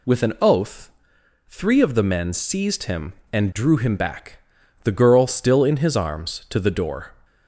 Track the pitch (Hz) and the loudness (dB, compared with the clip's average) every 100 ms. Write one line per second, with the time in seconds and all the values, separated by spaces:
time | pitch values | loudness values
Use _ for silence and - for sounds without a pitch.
0 | - 123 113 - - 95 104 - - _ | 0 0 0 0 2 2 -2 -12 -20 _
1 | _ _ _ _ _ - 190 262 214 113 | _ _ _ _ _ -6 0 2 2 2
2 | 98 90 87 87 - 190 143 - - 87 | 0 -2 -4 -6 -6 -4 -4 -6 -6 -6
3 | 87 - _ 107 101 101 135 156 123 98 | -8 -14 _ -2 -2 0 0 2 0 -2
4 | 92 - - - _ _ _ _ - 101 | -4 -6 -20 -20 _ _ _ _ -4 4
5 | 123 127 127 - 123 135 139 147 160 120 | 6 6 4 -2 2 2 2 0 0 0
6 | 82 78 82 - - 113 95 90 80 67 | -4 -6 -10 -14 -6 -2 -2 -2 -6 -8
7 | - _ _ _ | -14 _ _ _